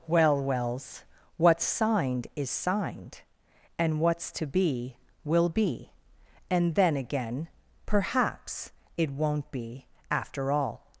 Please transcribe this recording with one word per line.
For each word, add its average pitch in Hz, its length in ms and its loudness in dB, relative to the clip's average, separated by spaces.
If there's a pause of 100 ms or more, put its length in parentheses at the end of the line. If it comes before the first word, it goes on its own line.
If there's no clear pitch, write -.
Well, 156 340 4
wells, 127 640 -4 (340)
what's 165 260 4
signed, 143 720 0
is 139 140 -4
signed; 151 720 -4 (580)
and 160 200 2
what's 165 340 0
to - 120 -4
be, 135 520 0 (260)
will 170 260 4
be; 165 420 -2 (580)
and 175 260 2
then 170 220 4
again, 131 500 -4 (380)
perhaps - 880 0 (260)
it 160 140 0
won't 147 400 -2
be, 120 340 -8 (240)
after 135 420 -2
all. 139 300 -2 (180)